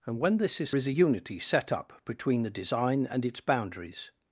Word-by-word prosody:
And 115 -1 -5
when 185 +6 +4
this 200 -4 -1
is 160 - -3
is 135 -1 +1
a - - +1
unity 160 +3 +2
set - - +1
up - - -5
between 125 -3 -1
the 110 - -3
design 125 +8 0
and 125 0 -2
its 125 +1 -4
boundaries. 95 -11 -3
125 Hz, 210 wpm, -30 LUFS, 115-140 Hz, -, when